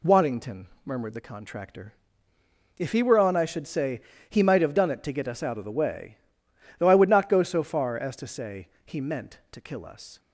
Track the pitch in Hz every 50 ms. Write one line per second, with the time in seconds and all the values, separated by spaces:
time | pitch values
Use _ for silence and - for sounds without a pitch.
0 | - 165 196 190 170 143 123 113 - 127 101 92 92 90 - _ _ - 135 123
1 | 117 110 113 117 - - 123 104 104 - - 107 95 - - - 92 104 _ _
2 | _ _ _ _ _ _ _ _ _ _ _ _ _ _ _ - 175 - - 226
3 | 247 247 233 214 196 185 180 175 165 160 - 170 143 - - 165 143 135 127 -
4 | _ _ _ - _ _ - 214 196 190 190 190 165 143 143 190 190 160 131 113
5 | - 147 131 143 131 127 117 - 170 135 117 107 95 104 107 139 156 120 80 -
6 | - - 107 _ _ _ _ _ _ _ _ _ _ - - _ 170 185 185 196
7 | 196 185 214 202 185 - 202 185 175 - - 170 147 - - 156 131 123 117 117
8 | 131 135 123 - 123 107 - - 120 104 98 98 92 _ _ _ _ - - 151
9 | 135 147 160 131 104 - - _ _ _ - - _ - 147 110 82 - 98 101
10 | - - - _ _ _